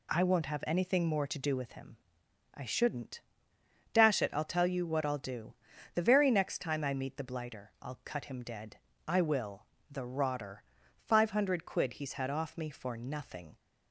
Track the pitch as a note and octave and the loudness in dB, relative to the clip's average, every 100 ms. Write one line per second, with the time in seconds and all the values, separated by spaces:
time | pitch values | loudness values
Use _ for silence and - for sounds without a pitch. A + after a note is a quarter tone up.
0 | - D#3+ F3+ F3+ D#3 D3+ - F3 F#3 F3+ | 0 0 4 2 0 -4 0 0 2 0
1 | E3+ D#3 C#3+ C3+ C#3+ C3 B2 - - A2+ | 2 0 -2 -2 -2 -2 -4 -10 -16 -20
2 | _ _ _ _ _ - A#2+ - A#3+ B2+ | _ _ _ _ _ -12 -6 0 0 0
3 | A#2 - _ _ _ _ _ _ _ A#3 | -8 -14 _ _ _ _ _ _ _ 6
4 | A3 - D#3 - D#3 F3 F3+ F3+ E3+ D#3+ | 6 4 0 0 -2 2 2 0 0 0
5 | D3+ D3 C3+ B2 A2 - _ - - - | 0 -2 -4 -8 -8 -16 _ -20 -6 0
6 | F3 C4+ C#4+ G#3+ F#3 - F3 D#3 D3 C3+ | 6 6 6 4 2 -4 -2 0 0 0
7 | C3+ - B2+ B2+ B2 G#2+ G2+ _ C3 B2+ | -2 -4 -6 -4 -6 -10 -16 _ -10 -10
8 | - D3 - B2+ A#2+ G#2+ A2 - _ _ | -6 -8 -6 -8 -6 -8 -10 -16 _ _
9 | - F3+ D#3+ C#3 G#2+ G2+ _ _ _ C#3 | 0 2 4 2 0 -8 _ _ _ -6
10 | B2 C3 C3+ B2 G2+ G#2 _ _ _ _ | -4 0 0 0 -6 -12 _ _ _ _
11 | _ A3 A3 G#3 G3 F3 - - C3+ - | _ 4 4 2 0 0 0 0 0 -2
12 | C#3 - C3 D3 D#3+ - D#3 - C3 A2+ | -8 -4 -2 -2 -4 -6 -6 -6 -6 -4
13 | B2 D3+ - F2+ E2 - _ _ _ | -6 -6 -8 -12 -14 -20 _ _ _